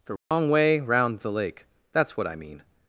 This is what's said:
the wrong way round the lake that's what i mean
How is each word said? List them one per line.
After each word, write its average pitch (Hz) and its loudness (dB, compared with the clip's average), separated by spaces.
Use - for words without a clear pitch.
the - -8
wrong 160 -2
way 151 4
round 120 0
the 110 -4
lake 101 -4
that's - 0
what 98 -2
i 82 -8
mean 76 -14